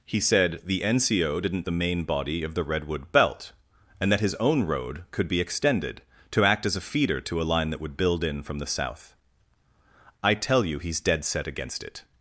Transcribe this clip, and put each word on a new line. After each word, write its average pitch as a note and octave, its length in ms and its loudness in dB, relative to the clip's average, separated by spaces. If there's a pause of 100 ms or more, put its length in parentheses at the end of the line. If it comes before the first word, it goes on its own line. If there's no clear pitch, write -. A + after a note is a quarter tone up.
He A2 140 -2
said F#2 460 2
the F#2 180 0
N. A#2 160 2
C. G#2 240 2
O. D#2 160 0
didn't F2+ 260 -2
the F2 60 -4
main F2 340 0
body D2+ 380 -2
of D#2+ 120 -6
the E2+ 80 0
redwood D2 500 -4
belt - 400 2 (480)
and G2 120 2
that G2+ 80 4
his G2+ 140 2
own C3+ 280 2
road C#2+ 480 -4
could F#2 180 -2
be F2 120 0
extended F2+ 640 -2 (280)
to G#2 140 4
act G#2 220 4
as G2 100 0
a F#2 40 -2
feeder F#2+ 400 0
to E2 200 -4
a E2 40 0
line D#2+ 260 2
that D2+ 100 -6
would D2 160 -6
build F2 260 2
in C#2+ 200 -2
from D2 160 -8
the C#2+ 80 -6
south. - 480 -6 (1080)
I G#2 120 4
tell B2 300 2
you D2+ 140 -2
he's D#2+ 220 -4
dead D#2+ 240 2
set D2+ 220 -4
against C2+ 360 -8
it." - 200 -14 (180)